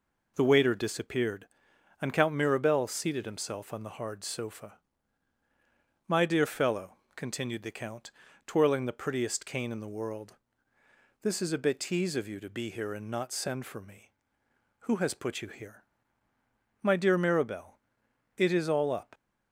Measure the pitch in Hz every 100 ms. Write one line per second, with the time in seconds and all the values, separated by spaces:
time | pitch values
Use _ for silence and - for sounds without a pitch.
0 | _ _ _ - 131 139 131 104 113 -
1 | - 131 117 101 - _ _ _ _ _
2 | 139 160 156 147 147 135 151 147 120 -
3 | 170 139 110 104 - 104 101 110 107 -
4 | 113 101 - - 110 - 104 - _ _
5 | _ _ _ _ _ _ _ _ _ _
6 | - 170 170 165 147 - 131 104 92 -
7 | _ - 127 - 127 117 113 - 113 113
8 | - _ - - - 160 147 135 127 -
9 | - 131 117 - - 131 120 113 107 104
10 | 110 107 107 _ _ _ _ _ _ _
11 | _ _ 214 190 175 156 143 131 - 175
12 | 185 143 104 101 98 107 117 113 104 104
13 | 107 117 131 - 143 131 127 110 98 101
14 | _ _ _ _ _ _ _ _ - 208
15 | 175 - 127 - 110 - 104 - _ _
16 | _ _ _ _ _ _ _ _ 202 185
17 | 190 180 175 170 120 92 82 _ _ _
18 | _ _ _ - 185 175 160 147 147 120
19 | - - _ _ _